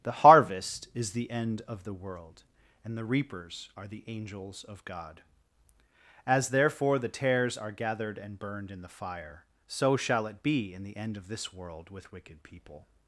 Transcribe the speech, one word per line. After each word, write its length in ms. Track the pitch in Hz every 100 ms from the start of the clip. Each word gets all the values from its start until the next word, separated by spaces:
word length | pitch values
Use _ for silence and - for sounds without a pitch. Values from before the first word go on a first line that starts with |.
The 80 | -
harvest 760 | - 147 156 95 92 - - -
is 160 | 120 110
the 180 | 120 117
end 320 | 117 113 110 -
of 160 | 107
the 100 | 101
world, 500 | 95 95 90 82 80 _ _ _ _
and 140 | 110 113
the 80 |
reapers 640 | 113 135 139 90 87 - -
are 120 | - 98
the 180 | 107 -
angels 560 | 110 107 101 98 95
of 220 | - 101
God. 380 | - 90 80 80 _ _ _ _ _ _ _ _ - -
As 240 | - 131 120
therefore 500 | 135 151 - 139 139
the 100 | 117
tares 480 | - 135 127 123 -
are 160 | 107
gathered 440 | 101 113 110 107 104
and 220 | 101 98
burned 320 | 101 101 98
in 100 | 95
the 60 | 90
fire, 580 | - 92 90 76 76 _ _ _
so 300 | - 135 135
shall 280 | - 117
it 160 | 107 101
be 320 | 147 147 101
in 100 | 92
the 120 | 98
end 220 | 104 110 104
of 100 | 92
this 260 | 110 -
world 360 | 92 87 82 85
with 240 | 98 -
wicked 300 | 92 - 78
people. 460 | - 87 - 76 - _